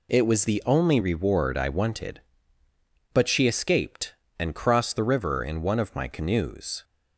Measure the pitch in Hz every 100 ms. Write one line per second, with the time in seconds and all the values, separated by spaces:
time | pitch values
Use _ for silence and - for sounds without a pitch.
0 | - 123 113 110 - 104 - 147 170 139
1 | 92 80 98 95 67 65 69 76 110 107
2 | - - _ _ _ _ _ _ _ _
3 | _ 123 120 - 127 - - 170 76 -
4 | - _ _ - 82 - - 120 - -
5 | 110 135 90 67 64 80 85 113 101 -
6 | 65 - 80 113 80 - - - - _
7 | _